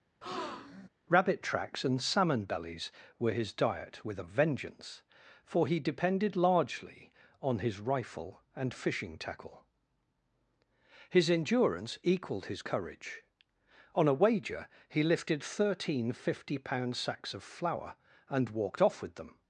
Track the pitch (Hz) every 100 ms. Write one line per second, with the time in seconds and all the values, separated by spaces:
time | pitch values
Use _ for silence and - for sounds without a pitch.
0 | _ _ 349 370 320 - - - - _
1 | _ 175 190 - - 92 95 - 139 127
2 | - - 175 127 98 90 82 85 - -
3 | - _ 117 107 104 - 127 85 - -
4 | 107 98 85 104 160 123 85 - - -
5 | _ - - - _ 180 143 170 151 131
6 | 180 190 208 190 175 180 131 - 92 -
7 | - _ - _ 139 113 120 98 107 135
8 | 110 - 85 - _ - 131 - 175 -
9 | 95 78 - - - - _ _ _ _
10 | _ _ _ _ _ _ _ _ _ -
11 | - 180 165 170 151 247 185 85 110 -
12 | 175 185 - 104 - 101 - 120 82 76
13 | - - _ _ _ _ _ - - -
14 | 151 135 208 220 - 78 - - _ 151
15 | 156 160 - 151 - - 208 185 - 135
16 | 117 117 - - - 139 - 127 123 123
17 | - 120 - 101 - - 170 139 82 -
18 | _ - _ 139 113 110 98 - 196 -
19 | 92 - 82 _